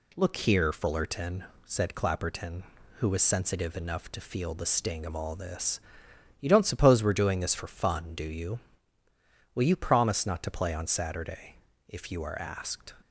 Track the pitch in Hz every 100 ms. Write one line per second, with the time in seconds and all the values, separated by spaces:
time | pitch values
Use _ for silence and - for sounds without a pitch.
0 | _ - 185 - - 95 80 - 80 80
1 | 80 - 90 90 - - - - 90 -
2 | 90 80 85 - 87 85 - - - -
3 | 110 95 - 95 92 90 85 90 85 82
4 | - - - 98 85 80 - - - 80
5 | 80 80 80 82 90 90 - - - -
6 | - - - _ 139 208 196 - 135 123
7 | 104 101 101 95 90 - - - 92 82
8 | 82 82 80 80 85 120 - _ _ _
9 | _ _ _ _ _ - 131 185 - 127
10 | 113 101 104 85 - - 87 80 82 -
11 | 82 80 80 87 - - _ _ - 85
12 | - 87 76 - 82 - - - - -
13 | _